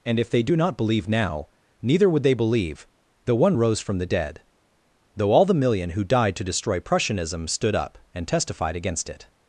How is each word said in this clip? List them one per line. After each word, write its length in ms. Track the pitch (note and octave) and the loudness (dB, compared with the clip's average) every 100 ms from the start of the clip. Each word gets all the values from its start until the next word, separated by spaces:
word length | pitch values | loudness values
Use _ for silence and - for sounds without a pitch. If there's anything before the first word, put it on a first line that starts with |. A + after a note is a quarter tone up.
And 140 | B2 A#2 | 0 -2
if 100 | A2+ | 2
they 140 | A#2+ | 0
do 120 | A#2 | 2
not 220 | E3+ F3+ B2 | 2 0 0
believe 300 | A2 A2+ F#2 | 0 0 0
now, 400 | A2 F#2+ D2+ - _ _ _ | 0 0 -4 -10 _ _ _
neither 280 | A2+ F3 G3 | 0 4 4
would 140 | D#3 | 4
they 100 | C3 | 2
believe 540 | B2 A2+ A#2 E2+ C#2+ - _ _ _ | 2 2 0 -2 -8 -18 _ _ _
though 100 | - | -2
one 220 | A#2 F#3 D3+ | 2 2 4
rose 240 | A#2 A2 | 2 0
from 180 | - F#2+ | -2 -4
the 80 | F2+ | -2
dead; 360 | F#2+ D2 D#2 _ _ _ _ _ _ _ G#2 | -2 -2 -8 _ _ _ _ _ _ _ -2
though 160 | G#2 | 2
all 140 | B2+ F#3+ | 4 4
the 80 | |
million 380 | E3+ B2+ G#2 F2 | 2 2 0 -2
who 120 | F#2 | -4
died 320 | F#2+ B2 G#2+ F2+ | 0 2 2 -2
to 60 | |
destroy 360 | F#2 - - F#2 | -6 -4 -2 -4
Prussianism 680 | - F3+ - G2+ E2 E2+ D#2+ | 0 -2 0 -4 -4 -6 -6
stood 280 | - A2 G2+ | -2 0 0
up 220 | C#2+ - _ | -4 -12 _
and 140 | F#2 E2+ | -10 -4
testified 480 | E3 - - D#2+ E2+ | -4 -4 -4 -4 -2
against 340 | F#2 E2 - | -4 -6 -8
it. 180 | - - _ | -14 -20 _